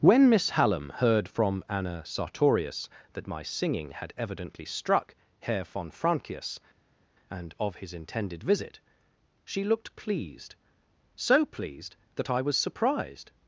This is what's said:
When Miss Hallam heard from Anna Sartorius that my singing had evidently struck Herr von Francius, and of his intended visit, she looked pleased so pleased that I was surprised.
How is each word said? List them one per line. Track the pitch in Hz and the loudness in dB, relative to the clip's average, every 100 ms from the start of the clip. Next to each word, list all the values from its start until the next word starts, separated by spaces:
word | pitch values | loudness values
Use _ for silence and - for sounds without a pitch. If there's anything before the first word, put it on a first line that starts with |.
When | 156 254 269 | 8 10 8
Miss | 220 - | 8 4
Hallam | - 123 82 71 | 2 2 2 -4
heard | - 120 110 90 | 2 4 4 0
from | - 104 98 - | 0 0 0 -4
Anna | 98 92 85 | -4 -4 -6
Sartorius | 80 - - - 147 107 76 - - - _ | -8 -8 -8 2 4 4 -2 -8 -14 -18 _
that | - 98 | -12 -8
my | 80 | -10
singing | 76 - 175 104 73 | -8 -4 -2 -2 -6
had | - - - | -12 -12 -8
evidently | 110 92 87 - | -8 -6 -10 -10
struck | 78 - - 196 - _ _ _ | -12 -8 0 0 0 _ _ _
Herr | - 104 | -4 -4
von | 90 98 85 | -4 -8 -8
Francius, | - - 156 - 76 - - _ _ _ _ _ _ _ | -4 -2 -2 -4 -10 -10 -14 _ _ _ _ _ _ _
and | 92 85 - | -10 -10 -4
of | 104 90 | -6 -6
his | 90 | -12
intended | 85 78 113 101 85 | -12 -6 -4 -4 -4
visit, | 117 190 98 - _ _ _ _ _ _ - | 0 0 -2 -14 _ _ _ _ _ _ -8
she | 196 | -6
looked | 196 226 - - | 0 -2 -2 -12
pleased | - 190 85 67 - - _ _ _ _ _ - | -4 -4 -4 -12 -20 -20 _ _ _ _ _ -12
so | - 269 302 | 2 4 4
pleased | - 87 71 90 - _ - | -4 -8 -8 -16 -18 _ -8
that | 131 | -2
I | 127 | 0
was | 135 - | 0 -2
surprised. | 180 - - 233 71 69 - _ | -4 -2 -2 -2 -6 -12 -20 _